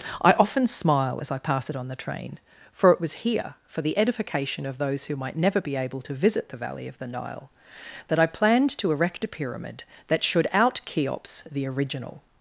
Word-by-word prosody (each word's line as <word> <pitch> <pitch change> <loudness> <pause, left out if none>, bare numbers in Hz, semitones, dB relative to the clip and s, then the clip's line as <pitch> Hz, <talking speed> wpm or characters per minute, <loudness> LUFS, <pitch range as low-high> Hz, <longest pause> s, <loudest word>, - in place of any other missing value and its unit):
I - - +9
often 270 -2 +4
smile 150 - +2
as 140 -2 -6
I 135 - -2
pass 135 -2 -2
it 150 - -5
on 130 0 -7
the 130 - -8
train; - - -8 0.3
for 185 - +7
it - - -1
was 165 +6 -5
here, 230 -2 -1
for 160 - -6
the 155 +6 -1
edification 210 - 0
of 135 -1 -7
those 140 -1 -2
who 150 - -5
might 130 +3 -7
never 195 +4 +3
be 145 -5 -5
able 130 0 -4
to 140 - -9
visit 200 +11 +1
the - - -12
Valley 65 0 -8
of 65 - -13
the 130 - -8
Nile, 120 - -9 0.6
that 160 - +1
I 165 - +7
planned 230 - +3
to 190 -6 +1
erect 175 +7 0
a 220 - -8
pyramid 135 -6 -8 0.2
that 160 +1 +2
should 165 -2 +4
out 230 +6 +4
Cheops 145 -6 -3
the 140 -1 -3
original. 135 0 -5
150 Hz, 215 wpm, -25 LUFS, 135-190 Hz, 0.6 s, I